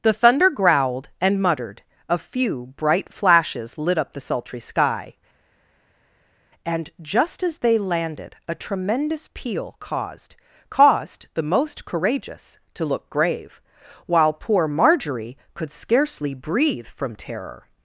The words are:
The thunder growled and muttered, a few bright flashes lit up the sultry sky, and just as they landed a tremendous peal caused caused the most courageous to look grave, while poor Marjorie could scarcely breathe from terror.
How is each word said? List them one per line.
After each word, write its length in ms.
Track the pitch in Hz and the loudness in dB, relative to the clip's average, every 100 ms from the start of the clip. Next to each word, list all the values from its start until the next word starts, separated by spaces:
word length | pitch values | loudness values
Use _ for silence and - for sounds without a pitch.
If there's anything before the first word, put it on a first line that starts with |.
The 100 | 220 | 0
thunder 360 | 214 240 269 359 | 4 4 6 2
growled 600 | 269 190 147 135 127 - _ | 4 4 4 2 -2 -10 _
and 200 | 190 196 | 0 2
muttered, 440 | 190 139 113 101 _ _ - | 0 0 -4 -12 _ _ -4
a 80 | 170 | -4
few 560 | - 247 247 131 127 | -2 -2 -2 -2 -8
bright 380 | - 151 160 - | -2 2 2 0
flashes 640 | - 196 170 156 123 117 - | 0 6 6 4 -6 -8 -4
lit 220 | 156 170 | 0 0
up 140 | 143 | -2
the 80 | 139 | -6
sultry 380 | - 131 - 123 | -2 -4 -4 -10
sky, 580 | - - 143 110 92 _ _ _ _ _ _ _ _ _ _ _ _ _ _ _ - | -4 0 0 0 -8 _ _ _ _ _ _ _ _ _ _ _ _ _ _ _ -6
and 240 | 165 160 - | -4 -6 -12
just 440 | 156 214 330 - | -2 0 0 -2
as 140 | 359 - | -4 0
they 200 | 233 226 | 0 2
landed 560 | 190 170 165 151 90 - - | 0 -2 -4 -8 -14 -14 -10
a 80 | 170 | -8
tremendous 760 | - 190 185 247 302 311 - | -6 -4 -2 -2 -2 -4 -8
peal 440 | - 240 180 95 _ | -10 -6 -6 -6 _
caused 560 | - 147 101 78 - - _ _ _ | -8 -6 -6 -10 -14 -14 _ _ _
caused 560 | - 285 156 143 - - | 4 6 6 -2 -10 -6
the 80 | - | -4
most 420 | 151 180 208 - | 0 0 0 -6
courageous 720 | - 170 180 269 - 80 - - _ | -6 -2 0 -2 -6 -10 -12 -12 _
to 120 | - | -6
look 220 | 156 135 _ | -2 -2 _
grave, 500 | 143 175 113 76 - _ _ - - - | 0 2 0 -8 -20 _ _ -20 -20 0
while 260 | 170 156 | 4 4
poor 340 | 151 - 202 156 | 0 0 2 2
Marjorie 680 | 147 240 339 156 123 110 135 _ | 4 4 4 0 -6 -8 -12 _
could 160 | - 151 | -10 -8
scarcely 640 | - - 247 294 - 147 | -6 2 2 2 -2 -4
breathe 540 | 135 147 202 302 135 113 | -4 -4 0 0 0 -10
from 280 | - 131 | -8 -6
terror. 520 | 104 - 113 90 60 _ _ | -6 -10 -8 -8 -12 _ _